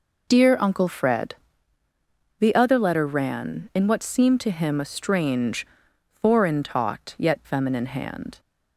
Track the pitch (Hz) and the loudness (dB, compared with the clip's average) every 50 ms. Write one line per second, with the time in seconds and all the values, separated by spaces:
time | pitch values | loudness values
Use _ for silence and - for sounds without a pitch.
0 | _ _ _ _ _ _ 247 247 254 254 262 254 202 196 190 - 185 175 - - | _ _ _ _ _ _ 6 6 6 6 4 4 0 -2 0 0 -2 -2 -2 -2
1 | - 131 120 113 110 - - _ _ _ _ _ _ _ _ _ _ _ _ _ | 0 0 0 0 -4 -8 -12 _ _ _ _ _ _ _ _ _ _ _ _ _
2 | _ _ _ _ _ _ _ _ 214 220 - 220 247 247 269 254 214 180 170 160 | _ _ _ _ _ _ _ _ 0 2 4 4 4 4 4 2 2 0 0 0
3 | 151 143 143 147 135 131 127 117 120 - 160 160 170 - _ 190 196 202 226 220 | -2 0 -2 -2 -2 -2 -4 -6 -8 -8 -10 -10 -12 -6 _ -2 0 0 0 -2
4 | - - - - 247 254 254 247 - 226 175 160 170 151 147 147 143 - - - | -2 -6 0 2 2 2 2 2 0 -4 -4 -2 -2 -2 -2 -2 -4 -6 -10 -10
5 | - - 202 180 160 139 127 123 120 117 101 - - _ _ _ _ _ _ _ | -2 -2 0 0 0 0 0 0 -2 -2 -4 -6 -10 _ _ _ _ _ _ _
6 | _ _ _ _ - 214 233 233 202 170 151 147 139 - - 127 117 104 113 - | _ _ _ _ 0 2 4 4 2 2 0 -2 -4 -2 -2 -2 -2 -2 -4 -8
7 | _ - - - - 160 156 - _ - 147 135 135 131 131 123 120 131 131 135 | _ -20 -8 -2 0 0 0 -2 _ -6 -4 -2 -2 -2 -2 -4 -4 -6 -6 -8
8 | - - - - - - - - _ _ _ _ _ _ _ | -8 -8 -10 -12 -12 -14 -14 -18 _ _ _ _ _ _ _